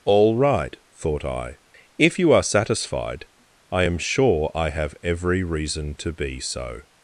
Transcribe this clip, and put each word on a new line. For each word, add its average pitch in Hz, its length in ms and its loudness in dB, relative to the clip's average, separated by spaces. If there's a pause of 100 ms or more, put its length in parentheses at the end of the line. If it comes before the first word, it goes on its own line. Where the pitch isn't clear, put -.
"All 104 320 6
right," 117 420 0 (180)
thought 76 280 -4
I; 62 340 -8 (420)
"if 165 180 4
you 170 140 4
are 107 100 8
satisfied - 840 -2 (440)
I 90 120 0
am 87 160 0
sure 87 580 2
I 80 140 -2
have 76 340 -4
every 90 400 0
reason 76 520 -4
to 82 180 -8
be 67 260 -8
so." 60 440 -10 (200)